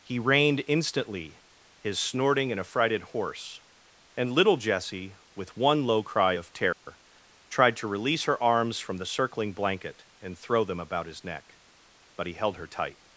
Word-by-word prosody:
He 125 -1 -5
reined 140 +3 +5
instantly 110 - -2 0.4
his 100 -4 -3
snorting 135 +1 +2
and 105 - -3
affrighted 95 -1 +1
horse, - - -7 0.5
and 125 0 -1
little - - +6
Jessie, 95 -3 -3 0.2
with 95 0 -12
one 145 +3 +4
low 110 -2 +2
cry 95 -2 +2
of 85 -1 -5
terror, - - -3 0.5
tried 125 -3 +5
to 110 - -6
release 130 +11 0
her 145 -4 0
arms 115 -1 +3
from 95 - -6
the 95 - -8
circling 110 -2 -2
blanket 95 -1 -5
and 90 -2 -12
throw 115 +4 +1
them 85 - -6
about 85 0 -5
his 80 -3 -14
neck; - - -12 0.6
but 85 - -6
he 85 - -7
held 105 +1 -3
her 80 -3 -12
tight. - - -6
110 Hz, 170 wpm, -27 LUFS, 95-130 Hz, 0.6 s, little